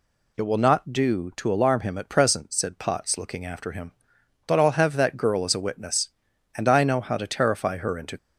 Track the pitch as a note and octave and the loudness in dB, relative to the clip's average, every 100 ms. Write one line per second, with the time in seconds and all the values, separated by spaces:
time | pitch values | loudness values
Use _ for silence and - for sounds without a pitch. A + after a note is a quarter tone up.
0 | _ _ _ - G#2+ A2 B2 D3+ - B2+ | _ _ _ -6 0 2 4 4 0 0
1 | C3+ G#2 F2 - A#2 G2 C3 B2+ F#2+ F#2 | 0 0 -4 -6 -2 2 2 2 -2 -8
2 | - - C3+ - D2+ - F#2 - - F2+ | 0 2 4 2 -4 -6 -6 -4 -4 -4
3 | - - F#2+ F#2 F2+ F2 - F2+ F2 _ | -4 -6 -6 -8 -8 -8 -8 -8 -12 _
4 | _ _ _ _ - D#3+ D3+ D3 D#3+ C#3+ | _ _ _ _ 0 4 4 4 0 2
5 | C3+ B2+ A#2 G2+ F2+ G2 G2 - F#2 - | 0 2 0 0 0 -2 -4 -8 -4 -4
6 | - _ _ _ _ - A2+ C#3 C#3 B2+ | -4 _ _ _ _ 0 4 6 4 0
7 | - A#2 G#2 - A#2+ G#2 F#2+ F#2 G2+ E2+ | -2 -4 -4 0 0 2 -4 -4 -6 -6
8 | D#2 - _ | -8 -14 _